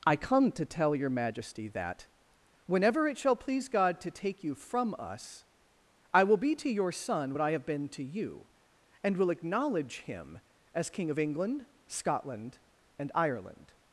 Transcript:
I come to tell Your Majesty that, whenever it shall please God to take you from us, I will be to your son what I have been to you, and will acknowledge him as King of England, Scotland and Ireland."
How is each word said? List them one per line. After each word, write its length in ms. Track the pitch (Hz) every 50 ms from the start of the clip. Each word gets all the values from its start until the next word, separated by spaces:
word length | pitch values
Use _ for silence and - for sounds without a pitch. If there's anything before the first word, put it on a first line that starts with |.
| -
I 120 | 160 151
come 360 | 147 - - 262 269 269 226 -
to 120 | - 156
tell 300 | - - 170 160 151 151
Your 160 | 135 139 135
Majesty 560 | 127 123 120 117 107 117 104 - - - 107
that, 400 | 107 101 98 90 87 92 - - _ _ _ _ _ _ _ _ _ _ _ _
whenever 420 | - 180 190 190 220 233 320 302
it 120 | 302 269 -
shall 160 | - 277 247
please 340 | - - - 262 269 254 -
God 320 | - 202 190 180 180 -
to 80 | - 170
take 340 | - - - 196 190 - -
you 120 | 151 135
from 400 | - - - - 247 247 220 -
us, 480 | - 113 - 98 135 - - - - - _ _ _ _ _ _ _ _ _ _ _ _ _
I 120 | - 180 190
will 140 | 196 214
be 180 | 185 226 294 311
to 140 | 294 - 285
your 220 | 226 202 190 180
son 440 | 160 - - - 220 160 139 131
what 80 | 135 135
I 100 | 156 151
have 140 | 160 151 131
been 240 | - 151 143 143 139
to 140 | - -
you, 440 | 139 131 156 220 180 107 73 64 - _ _ _ _ _ _ _ _ _ _ _
and 140 | - 202 196
will 120 | 175 190 175
acknowledge 720 | 170 170 165 165 190 233 285 302 226 165 143 117 - -
him 380 | - - 117 87 76 67 82 101 _ _ _ _ _ _
as 160 | - 165 160 -
King 220 | - - 180 156
of 80 | 147 156
England, 480 | 151 151 143 156 185 220 269 294 233 - _ _ _ -
Scotland 680 | - - - 180 151 - - 143 123 107 110 123 - - _ _ _ _ _ _ _
and 140 | - 143 139
Ireland." 600 | - 165 170 151 123 110 92 92 85 - - - - _ _ _